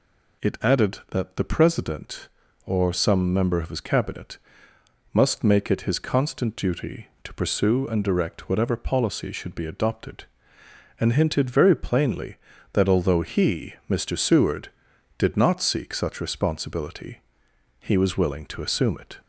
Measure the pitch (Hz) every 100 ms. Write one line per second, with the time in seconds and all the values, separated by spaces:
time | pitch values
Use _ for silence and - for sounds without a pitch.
0 | _ _ _ _ 107 - 113 135 104 -
1 | - 95 90 - 95 - 165 - 80 76
2 | - - - _ _ _ - 92 90 -
3 | - 95 90 95 92 87 80 87 - 135
4 | - 71 - - _ _ - _ _ _
5 | _ 104 135 - 110 104 - 98 - 90
6 | - 127 147 - 117 - 95 85 - -
7 | - _ - - - - 107 127 131 110
8 | 101 90 85 - - 95 120 117 - 131
9 | 113 - 78 - 90 - 78 78 110 -
10 | - - - _ _ _ - - _ _
11 | 117 120 160 151 131 139 185 139 - 127
12 | 147 90 57 - _ - _ - 95 95
13 | 90 87 82 - 180 82 62 - - 95
14 | - - - 165 92 80 - _ _ _
15 | _ _ 92 101 131 180 - - - -
16 | 82 - 82 - 92 78 - 85 76 -
17 | - - _ _ _ _ _ _ - 95
18 | 95 98 82 73 76 - 78 - 123 82
19 | - -